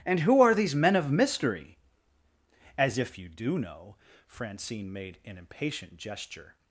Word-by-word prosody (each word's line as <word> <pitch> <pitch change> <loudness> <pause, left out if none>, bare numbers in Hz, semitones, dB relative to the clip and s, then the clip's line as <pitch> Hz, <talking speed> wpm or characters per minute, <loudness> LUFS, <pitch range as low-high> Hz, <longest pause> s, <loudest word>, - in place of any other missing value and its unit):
"And 180 -1 +1
who 255 - +6
are 235 -2 +8
these 205 -9 0
men 170 +6 +4
of 150 -7 0
mystery?" 275 - 0 1.0
"As 135 -2 +1
if 125 -4 -4
you 90 -2 -16
do 80 - -5
know!" - - -10 0.3
Francine 105 -3 -10
made 95 -2 -13
an 105 -5 -16
impatient 90 0 -9
gesture. 80 - -13
130 Hz, 150 wpm, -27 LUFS, -, 1.0 s, are